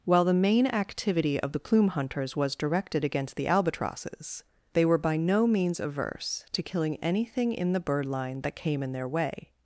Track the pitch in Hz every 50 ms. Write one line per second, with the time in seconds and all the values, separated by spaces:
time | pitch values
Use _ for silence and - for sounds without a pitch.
0 | _ 180 175 175 175 180 180 180 190 196 214 233 254 262 - 208 196 - - -
1 | - 214 180 165 151 151 143 - - 143 147 147 _ - 220 220 208 190 - 156
2 | 135 135 - 139 135 131 - 151 143 135 - - 151 147 165 185 196 - - 151
3 | 147 143 - 139 139 135 - - 139 139 170 196 185 170 - - 110 - - -
4 | - - - _ - - - - _ _ _ _ _ _ _ 170 165 165 165 160
5 | 160 160 156 156 160 175 196 214 233 233 220 196 180 175 170 - - 147 143 143
6 | - - - - - - - - - _ - - 165 - - 175 156 156 151 -
7 | - 165 180 208 233 - - 254 240 233 226 - 180 180 180 185 170 - 143 143
8 | 139 135 135 131 131 127 131 135 131 147 - - - 165 147 139 139 131 131 131
9 | 131 127 139 165 160 - - - - _ _ _ _